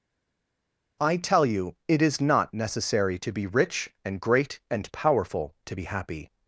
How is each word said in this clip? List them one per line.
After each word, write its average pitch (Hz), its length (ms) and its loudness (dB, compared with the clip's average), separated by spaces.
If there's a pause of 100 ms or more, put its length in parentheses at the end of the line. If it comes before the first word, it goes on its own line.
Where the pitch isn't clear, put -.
(1000)
I 156 140 2
tell 175 300 4
you 95 320 -2 (100)
it 156 140 4
is 156 180 2
not 139 340 2
necessary 104 680 -2
to - 120 -6
be 101 160 -4
rich 123 460 -2 (100)
and 98 160 -6
great 127 400 0 (100)
and 107 220 -4
powerful 92 640 -2 (120)
to - 100 -8
be 92 100 -8
happy. 87 480 -8 (180)